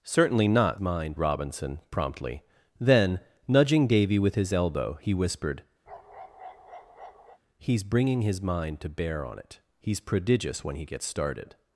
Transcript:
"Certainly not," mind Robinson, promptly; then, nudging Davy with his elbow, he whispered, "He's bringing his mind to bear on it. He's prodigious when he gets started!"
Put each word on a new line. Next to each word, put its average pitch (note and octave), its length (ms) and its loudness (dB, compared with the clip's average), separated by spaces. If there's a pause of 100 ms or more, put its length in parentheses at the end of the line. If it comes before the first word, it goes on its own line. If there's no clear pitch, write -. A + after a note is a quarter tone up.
"Certainly B2 440 4
not," G#2 340 2
mind E2 400 -4
Robinson, D2 640 -4 (100)
promptly; C2+ 520 -6 (360)
then, G#2+ 400 4 (260)
nudging C#3 420 4
Davy G#2 300 4
with G2 180 2
his G2 180 0
elbow, D2+ 480 0
he G2+ 120 -2
whispered, E2+ 500 -2 (1900)
"He's A#2 240 -2
bringing B2 400 0
his G2+ 180 -2
mind E2+ 420 -4
to E2 60 -8
bear D#2 380 -6
on G#1+ 140 -12
it. - 220 -20 (200)
He's G#2 180 -4
prodigious G2 640 -2
when C#2+ 140 -6
he D2+ 80 -10
gets C#2 220 -10
started!" C2+ 500 -6 (200)